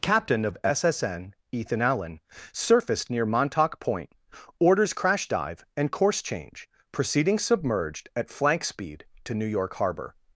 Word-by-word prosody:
Captain 210 - +3
of 105 - -3
S 145 - +2
S 170 -3 +2
N 90 +3 -6 0.2
Ethan 120 -1 -3
Allen, 105 -11 0 0.3
surfaced 230 - +2
near 120 -1 0
Montauk 140 +8 +1
Point, - - -4 0.5
orders 190 +3 +5
crash 190 0 +1
dive - - -4
and 145 0 0
course 200 +1 +2
change, - - -9 0.2
proceeding 175 +9 +2
submerged 130 - -1
at - - -4
flank - - +2
speed 75 0 -7 0.2
to 120 - -5
New 110 0 -2
York 105 -3 -3
Harbor. - - -3
135 Hz, 150 wpm, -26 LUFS, -, 0.5 s, orders